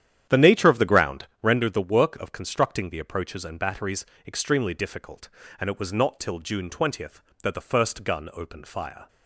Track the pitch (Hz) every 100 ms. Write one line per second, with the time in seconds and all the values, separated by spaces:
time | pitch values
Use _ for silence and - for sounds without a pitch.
0 | _ _ _ 131 160 220 175 117 95 101
1 | 73 67 - _ 110 120 117 101 90 110
2 | 160 - - - 92 - 135 - 92 80
3 | - 98 90 95 85 82 95 95 101 98
4 | - _ - - - 143 107 80 95 -
5 | - 80 - _ - - 95 98 95 104
6 | 139 _ - 85 82 104 90 - 156 -
7 | 76 - _ _ 101 - - 123 113 -
8 | 104 80 80 - 85 78 71 - 71 -
9 | - _